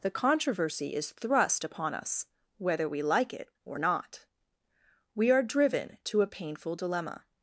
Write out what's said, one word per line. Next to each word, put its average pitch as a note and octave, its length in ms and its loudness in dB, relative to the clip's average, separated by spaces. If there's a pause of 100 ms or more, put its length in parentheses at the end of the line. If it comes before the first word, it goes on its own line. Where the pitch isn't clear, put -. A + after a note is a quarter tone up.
The F#3+ 100 0
controversy F#3+ 840 0
is - 160 -4
thrust A#3 520 2
upon D#3+ 300 -4
us, - 320 -6 (320)
whether D#3+ 320 0
we D3 120 -4
like E3 320 2
it - 160 -12 (160)
or - 140 -8
not. D#3+ 480 -2 (880)
We A3+ 160 4
are C4 120 6
driven A3+ 640 2
to G#3+ 160 2
a G3+ 60 4
painful E3 500 -8
dilemma. F3 480 -4 (180)